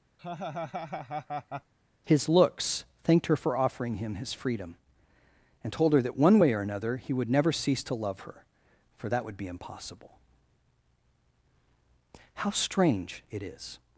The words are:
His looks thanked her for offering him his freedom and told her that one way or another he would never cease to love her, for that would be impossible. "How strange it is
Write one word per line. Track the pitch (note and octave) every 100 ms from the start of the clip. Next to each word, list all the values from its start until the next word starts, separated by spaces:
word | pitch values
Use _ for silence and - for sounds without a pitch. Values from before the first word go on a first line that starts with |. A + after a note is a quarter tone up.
| _ _ F3 E3 F3+ D#3 D#3+ F#3 D#3+ D#3+ C#3 B3 - - - C#3 _ _ _ _ -
His | D3+ -
looks | E3+ E3+ - - - - _
thanked | - E3+ -
her | D3+
for | D#3+ B2
offering | C3 - A#2+ G2+
him | A2 G2
his | B2
freedom | - C3+ A2+ F2 - _ _ _ _ _ _ _ _
and | A2+
told | - D#3+
her | D3
that | A#2+ -
one | D#3 G#3+
way | D#3+
or | G#2+
another | G2+ G2+ A2+ B2
he | -
would | B2+ A#2
never | C3+ D#3+
cease | C#3 - C3
to | -
love | A#2 G#2 F#2+
her, | - - _ _ _ _ _ _
for | A2
that | A#2+
would | A2 G2
be | F#2+
impossible. | F2 - G2 - F2 - _ _ _ _ _ _ _ _ _ _ _ _ _ _ _ _ _ _ _ _ - - -
"How | G3+
strange | - - - F3 G2+ F2 - _
it | G#2
is | G2 C2+ - - _